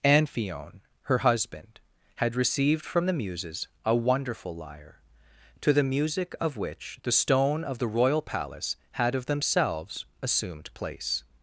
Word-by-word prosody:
Amphion, 140 - +3 0.2
her 130 - +2
husband, 110 -6 0 0.4
had 120 0 0
received 140 +5 +2
from 175 0 +1
the 185 - +2
Muses 90 - -4 0.2
a 115 - +4
wonderful 125 -5 0
lyre, 75 -2 -14 0.6
to 145 - +5
the 145 0 +5
music 150 +7 -1
of 155 -6 -2
which 100 - -7
the - - -2
stone 140 +4 +4
of 135 -6 -5
the 120 - 0
royal 125 +7 +3
palace - - -4
had 120 +2 +1
of 130 -2 -2
themselves 145 - 0 0.2
assumed 80 -4 -1
place. - - -3
125 Hz, 140 wpm, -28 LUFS, 105-145 Hz, 0.6 s, to